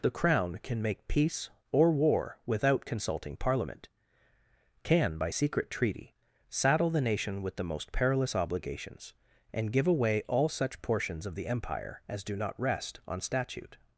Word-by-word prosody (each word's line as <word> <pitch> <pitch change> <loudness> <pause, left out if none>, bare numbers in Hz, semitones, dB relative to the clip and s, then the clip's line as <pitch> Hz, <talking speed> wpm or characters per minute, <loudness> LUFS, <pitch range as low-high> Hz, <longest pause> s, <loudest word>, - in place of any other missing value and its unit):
The - - +5
Crown 90 -2 +2
can 120 -4 -3
make 110 -3 -3
peace 155 +2 +1 0.2
or 160 +5 +7
war 155 0 +2
without 125 +4 +3
consulting 110 -3 -4
Parliament, 130 -2 -1 0.9
can 80 - +3
by 80 - 0
secret 145 - 0
treaty - - -2 0.3
saddle 155 +5 +4
the 160 -2 +2
nation 105 -4 -1
with 95 0 -5
the 90 - -3
most 75 -2 -5
perilous 130 0 +2
obligations, 85 +1 -4 0.4
and 110 -1 -2
give 135 +7 +4
away 115 -10 +3
all 150 - +4
such 135 -4 -3
portions 95 -7 -1
of 95 - -7
the - - -6
empire 120 -3 -4
as 105 -1 -6
do 100 0 -5
not 105 -1 -3
rest - - -2
on 90 0 -4
Statute. 130 +3 -4
115 Hz, 160 wpm, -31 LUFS, 100-135 Hz, 0.9 s, or